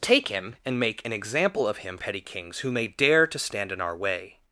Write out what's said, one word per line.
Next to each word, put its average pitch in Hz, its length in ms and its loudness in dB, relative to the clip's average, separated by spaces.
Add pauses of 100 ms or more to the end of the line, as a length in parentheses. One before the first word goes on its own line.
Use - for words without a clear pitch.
Take - 280 4
him 98 260 -4 (100)
and 127 140 0
make 113 260 -2
an 117 80 -2
example 127 540 0
of 104 120 -2
him 92 180 -8
petty 98 260 -8
kings 87 380 -12
who 131 120 -2
may 117 160 0
dare 151 380 6
to 160 140 -8
stand 101 320 -4
in 92 80 -6
our 87 160 -2
way." 92 440 -4 (120)